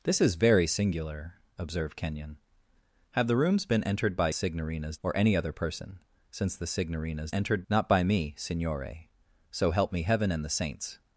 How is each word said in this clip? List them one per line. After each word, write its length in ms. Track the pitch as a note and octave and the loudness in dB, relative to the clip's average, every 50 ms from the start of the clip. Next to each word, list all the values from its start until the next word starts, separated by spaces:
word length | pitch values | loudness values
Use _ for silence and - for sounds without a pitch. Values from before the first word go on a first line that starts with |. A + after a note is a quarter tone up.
| _ | _
"This 160 | E3+ F#3 - | 0 2 4
is 140 | - A#2+ F2 | 4 2 4
very 300 | D#2+ A2 A#2 A2+ F#2+ E2+ | 4 6 6 8 6 6
singular," 680 | D#2+ - - G2+ G2+ E2 D#2+ D#2+ D#2 D2+ D2+ D#2 E2+ - _ _ _ _ - | 4 2 0 0 0 0 -2 -4 -6 -6 -8 -10 -12 -14 _ _ _ _ -8
observed 360 | F2+ D2+ E2+ F2 D#2+ D2+ - | -8 -4 -2 -2 -2 -4 -4
Kenyon. 420 | - - D#2+ D2+ D2+ D2+ D2+ D2 - _ _ _ _ _ _ _ _ _ _ _ _ _ _ | -6 -6 -4 -4 -6 -8 -10 -12 -16 _ _ _ _ _ _ _ _ _ _ _ _ _ _
"Have 160 | - B2 A#2+ | -2 0 2
the 80 | A#2 A#2 | 2 2
rooms 300 | B2 D3 F3+ G3 G3 - | 2 4 2 2 0 2
been 180 | - A#2 G#2+ - | 2 0 2 2
entered 320 | - G2+ - G#2+ G#2 F2 | 0 0 0 0 0 2
by 140 | F2+ F2 D#2+ | 2 0 0
signorina's, 640 | D#2 - - F#2 E2 E2+ D#2+ D#2 D#2+ D#2 D2+ D#2 D#2 - | 0 0 -2 -2 -2 -2 -4 -4 -4 -4 -4 -6 -8 -4
or 140 | - F2+ - | -4 -2 2
any 200 | G2 G#2 A2 G2+ | 4 4 4 4
other 180 | E2+ D#2+ D#2+ D2+ | 4 0 -2 -4
person, 460 | - - D#2+ - - - - F#2+ F2+ _ _ _ _ _ _ | -2 -4 -4 -4 -6 -12 -12 -14 -18 _ _ _ _ _ _
since 260 | - - G2+ F#2 - | -6 -4 -4 -4 -2
the 120 | - F2 | -4 -8
signorina's 640 | - - - F#2 D#2+ E2 D#2+ D#2 D#2+ D#2 D2+ D#2 D#2+ | -6 -4 -4 -4 -2 -4 -4 -4 -4 -4 -6 -6 -4
entered?" 320 | - G2 G2 - A2+ F#2+ F2+ - | -2 -2 0 0 -2 -2 0 0
"Not 200 | G#2 G#2+ G#2+ - | 0 0 4 4
by 140 | G2+ F#2 | 4 4
me, 320 | F2+ F#2 G#2+ F#2+ D#2 D2 - | 4 4 2 2 0 -2 -6
Signore, 720 | - - - F2 E2 E2 E2 D2+ C#2 C2+ - - E2 - _ _ _ _ _ _ _ _ _ | -10 -8 -4 -4 -2 -2 -2 -2 -4 -6 -8 -10 -14 -18 _ _ _ _ _ _ _ _ _
so 200 | - - - F2 | -4 0 0 2
help 220 | E2 G2+ F#2+ - | 2 2 0 0
me 100 | F#2+ F2 | -2 -4
Heaven 280 | E2 G2 A2 G2+ G#2+ F#2+ | 0 0 0 2 2 0
and 140 | E2+ D#2 D2+ | 0 -2 -4
the 40 | D#2 | -4
saints!" 500 | - - E2+ D2+ C2+ - - - - - _ _ _ | -4 -4 -4 -6 -6 -10 -14 -14 -16 -18 _ _ _